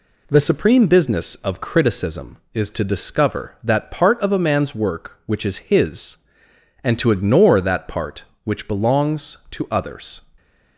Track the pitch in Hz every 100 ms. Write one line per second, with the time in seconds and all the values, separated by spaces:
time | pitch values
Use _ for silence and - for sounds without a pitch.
0 | _ _ _ 143 - 156 208 254 190 180
1 | 131 92 - - 104 90 - 165 135 -
2 | 85 78 65 - _ 117 104 - 101 98
3 | - - 143 - - _ 113 107 - -
4 | 185 240 196 196 165 147 143 107 104 85
5 | - _ - 107 101 - - 196 85 69
6 | - - _ _ _ _ _ _ 123 113
7 | 120 98 98 135 208 104 92 90 - 85
8 | 76 - - _ - 104 - 101 110 139
9 | 147 151 - - - - - 107 78 -
10 | - - _ _ _ _ _